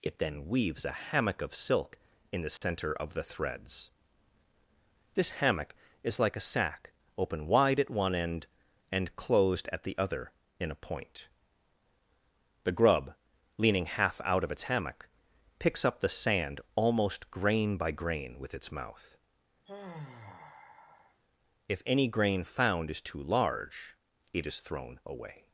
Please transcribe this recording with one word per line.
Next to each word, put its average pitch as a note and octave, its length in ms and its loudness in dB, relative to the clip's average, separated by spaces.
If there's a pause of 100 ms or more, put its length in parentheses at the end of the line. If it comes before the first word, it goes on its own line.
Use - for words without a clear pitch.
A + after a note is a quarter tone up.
It - 180 -6
then D2 280 -4
weaves G2+ 360 0
a - 300 -6
hammock A2+ 280 0
of - 120 -6
silk - 440 -2 (340)
in F#2 100 -4
the D#2 80 -4
center D#2+ 440 -2
of D#2 200 -6
the D#2 100 -4
threads. - 680 -6 (1200)
This - 180 2
hammock G2 440 0 (280)
is - 160 0
like A2 160 2
a G2+ 100 -2
sack - 460 -2 (260)
open D#2+ 280 -2
wide C3 340 6
at C#3 100 0
one F#2+ 260 0
end E2+ 320 -2 (440)
and F#2 240 -2
closed G2 560 2
at - 120 -8
the - 140 -6
other D2 340 -2 (280)
in E2 120 -2
a D2 40 -6
point. - 520 -10 (1400)
The F#2+ 80 2
grub, F2+ 420 6 (440)
leaning G2+ 280 4
half G2 380 0
out F#2 200 2
of D#2 80 -4
its - 120 -2
hammock, G2+ 440 -2 (520)
picks - 260 2
up B2 140 2
the - 100 2
sand E2 520 2 (140)
almost A2 540 2
grain G#2 480 2
by E2 140 0
grain D2+ 480 -4
with C2 160 -10
its - 160 -8
mouth. B1 460 -12 (2500)
If F#2+ 180 -2
any C3 220 4
grain G2+ 360 2
found F2+ 460 0
is D2+ 120 -4
too - 200 -8
large, C#2+ 760 -2 (360)
it D#2+ 140 -2
is - 140 -6
thrown B1 460 -8
away. A#1 480 -10